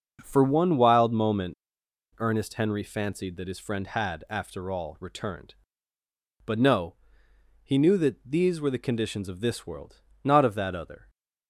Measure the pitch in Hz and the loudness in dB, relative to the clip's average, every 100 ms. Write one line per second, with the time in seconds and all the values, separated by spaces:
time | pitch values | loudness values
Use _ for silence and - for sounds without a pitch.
0 | _ _ - 139 135 147 180 147 120 120 | _ _ 0 2 4 4 2 4 6 6
1 | 117 113 110 104 90 - _ _ _ _ | 4 2 0 0 -4 -10 _ _ _ _
2 | _ _ 113 110 107 - 110 104 104 110 | _ _ -2 -2 -4 -4 -2 -2 -6 -6
3 | 104 - 95 87 92 92 - 98 92 - | -6 -6 -10 -8 -10 -10 -6 -6 -4 -4
4 | 101 80 - 107 - 98 92 92 80 82 | -4 -6 -8 -8 -8 -10 -6 -6 -8 -12
5 | 90 - 107 - - _ _ _ _ _ | -16 -8 -8 -8 -16 _ _ _ _ _
6 | _ _ _ _ - 110 135 110 82 _ | _ _ _ _ -6 2 4 4 -2 _
7 | _ _ _ _ _ _ _ 139 156 196 | _ _ _ _ _ _ _ 2 4 4
8 | 147 - 123 156 180 165 143 123 - 117 | 2 -2 -4 0 0 0 -4 -2 -2 -2
9 | 110 107 95 92 117 - - 73 - _ | -2 -4 -8 -4 -4 -4 -12 -14 -14 _
10 | _ _ 135 147 131 104 95 90 80 - | _ _ 4 4 4 0 -4 -6 -10 -16
11 | - _ _ _ | -20 _ _ _